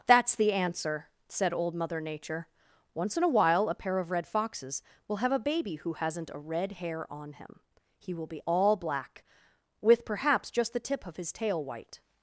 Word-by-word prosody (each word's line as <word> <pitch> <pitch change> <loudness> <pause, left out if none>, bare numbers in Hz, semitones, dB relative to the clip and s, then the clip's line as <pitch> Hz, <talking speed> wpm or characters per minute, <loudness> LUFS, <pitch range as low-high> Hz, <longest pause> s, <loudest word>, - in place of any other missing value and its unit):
"That's 245 0 +9
the 215 -1 +4
answer," 170 -5 -1 0.2
said 185 -3 +1
Old 170 0 -1
Mother 165 -1 -3
Nature. 155 +1 -6 0.5
"Once 180 - -2
in 335 - +3
a 355 - +6
while 205 - +5
a - - -1
pair 190 -1 -1
of 180 -2 -4
Red 175 -2 -1
Foxes 215 -12 -2 0.3
will 210 - -2
have 255 +4 +1
a 270 - +4
baby 290 - -1
who 165 +2 -5
hasn't 160 +1 -4
a - - -9
red 165 +6 -3
hair 170 -4 -6
on 150 0 -11
him. - - -18 0.4
He - - -8
will 165 -2 -5
be 160 -2 -10
all 195 +5 +5
black, - - -5 0.6
with 235 +2 +7
perhaps 265 +6 +2
just 235 -1 +1
the 245 - 0
tip 270 0 -4
of 175 -3 -11
his 175 -2 -4
tail 200 -9 -1
white. 135 - -11
180 Hz, 200 wpm, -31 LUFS, 160-215 Hz, 0.6 s, That's